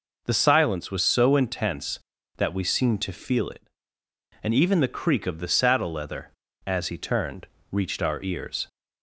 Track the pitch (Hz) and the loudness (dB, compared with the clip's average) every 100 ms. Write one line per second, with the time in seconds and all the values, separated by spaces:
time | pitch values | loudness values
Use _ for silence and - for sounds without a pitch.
0 | _ _ - 113 - 151 143 90 - 95 | _ _ -2 2 4 4 4 0 -2 -2
1 | - - 123 139 127 - 107 73 - - | 0 4 4 4 2 0 -2 -2 -8 -10
2 | _ _ _ - 92 90 90 - 127 107 | _ _ _ -2 -2 0 -2 2 2 2
3 | - - - 123 80 - _ _ _ _ | -4 -8 -2 -2 -2 -8 _ _ _ _
4 | _ _ _ _ 107 117 180 190 131 - | _ _ _ _ 2 4 4 4 2 0
5 | - 131 92 80 87 - 123 127 92 80 | 0 2 0 -4 -2 0 2 2 -2 -4
6 | 73 71 - _ _ _ - 92 - 82 | -6 -8 -10 _ _ _ -4 -2 -2 -8
7 | - 117 78 64 - _ _ 101 92 - | -2 -2 -2 -6 -16 _ _ -2 -2 0
8 | 82 73 95 80 - - - _ _ _ | -2 -2 -4 -4 -6 -8 -10 _ _ _